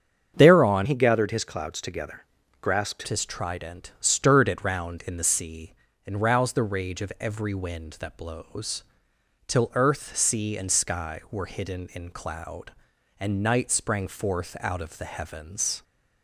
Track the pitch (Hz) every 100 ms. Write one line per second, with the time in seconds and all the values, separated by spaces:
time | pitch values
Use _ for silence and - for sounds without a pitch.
0 | _ _ _ - 151 180 113 98 104 135
1 | 123 113 101 113 - - 78 - - 85
2 | 76 - _ _ _ _ 104 95 104 -
3 | - 107 - - 90 87 82 87 - -
4 | - - 139 139 104 90 98 92 85 87
5 | - 85 82 - 82 80 80 _ _ _
6 | - 101 113 123 127 - 107 98 92 92
7 | 98 - 117 107 107 95 90 85 80 -
8 | 82 - 82 80 - - 117 - - _
9 | _ _ _ _ - 131 117 127 135 156
10 | - - - 113 107 101 95 - - 87
11 | 80 80 - 104 92 - 95 90 87 87
12 | 87 - 85 80 80 82 - - _ _
13 | _ _ 101 101 104 123 - - - 104
14 | 92 - 104 87 87 - 107 90 82 -
15 | - - 80 80 78 101 - - _ _
16 | _ _